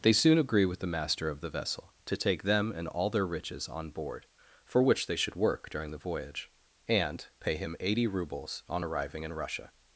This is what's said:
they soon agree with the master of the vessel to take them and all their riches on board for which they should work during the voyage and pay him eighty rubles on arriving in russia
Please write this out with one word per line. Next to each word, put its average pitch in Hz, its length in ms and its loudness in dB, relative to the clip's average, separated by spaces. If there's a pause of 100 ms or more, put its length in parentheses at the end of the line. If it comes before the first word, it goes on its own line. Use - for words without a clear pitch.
they 110 120 8
soon 160 260 8
agree 110 260 4
with 90 140 -2
the 95 80 -2
master 82 420 -2
of 73 120 -4
the 85 80 -4
vessel - 440 -6 (120)
to - 120 0
take 92 260 0
them 104 320 2
and 82 120 -4
all 92 220 0
their 98 180 0
riches 78 420 -6
on 80 220 -6
board 71 340 -6 (400)
for - 160 4
which 131 240 4
they - 100 -2
should - 200 -2
work 92 340 0
during 78 220 -6
the 78 60 -8
voyage 76 520 -6 (380)
and 90 380 0 (140)
pay 80 180 -2
him 82 240 -4
eighty 110 260 2
rubles 85 640 -4
on 85 160 -2
arriving 78 400 -4
in 80 100 -6
russia 78 400 -6 (220)